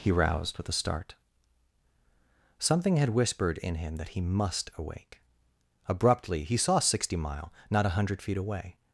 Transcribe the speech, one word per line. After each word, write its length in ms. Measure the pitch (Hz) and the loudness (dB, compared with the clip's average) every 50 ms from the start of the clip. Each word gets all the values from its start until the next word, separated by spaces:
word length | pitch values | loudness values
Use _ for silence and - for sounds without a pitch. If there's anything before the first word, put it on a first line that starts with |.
He 100 | - 104 | 2 4
roused 460 | 87 87 80 80 82 80 85 - - | 4 4 4 4 2 0 -4 -6 -8
with 140 | - - - | -8 -8 -6
a 20 | |
start. 440 | - - - 90 85 78 - - - _ _ _ _ _ _ _ _ _ _ _ _ _ _ _ _ _ _ _ _ _ _ _ _ _ _ _ _ | -6 -4 -2 -2 -4 -4 -6 -12 -20 _ _ _ _ _ _ _ _ _ _ _ _ _ _ _ _ _ _ _ _ _ _ _ _ _ _ _ _
Something 380 | _ - - 151 175 175 202 180 | _ 2 2 2 4 4 4 4
had 140 | 147 143 123 | 4 4 4
whispered 480 | 107 120 120 113 - - 98 85 80 | 4 2 2 2 0 0 0 0 0
in 180 | - - 92 85 | -2 -4 -4 -4
him 220 | 80 82 80 80 | -4 -4 -6 -6
that 120 | 78 - - | -6 -8 -6
he 120 | - 95 | -4 -2
must 480 | 87 87 92 101 104 92 - - - - - | 0 0 2 2 0 0 -2 -6 -8 -8 -10
awake. 420 | - 80 78 - - _ _ - _ _ _ _ _ _ _ _ _ _ _ _ _ _ - | -10 -10 -10 -10 -14 _ _ -20 _ _ _ _ _ _ _ _ _ _ _ _ _ _ -6
Abruptly 540 | 95 90 110 120 123 - - - 90 78 73 | -2 4 4 4 4 4 0 -4 -4 -4 -2
he 120 | 82 120 | -2 0
saw 240 | 117 - - 185 165 | 0 2 2 2 2
Sixty 380 | - - - 104 - - 92 | 2 2 0 0 -2 -2 -2
Mile, 340 | 85 78 73 73 73 78 - - - - - | -2 -2 -4 -6 -8 -10 -14 -16 -20 -6 0
not 160 | 107 104 104 | 2 2 2
a 40 | 101 | 2
hundred 320 | 82 104 101 98 101 - | 2 0 0 0 -2 -4
feet 160 | - - 98 | -4 -4 -4
away. 400 | 95 92 107 104 92 90 90 - _ _ _ | -2 -2 -4 -6 -8 -8 -12 -18 _ _ _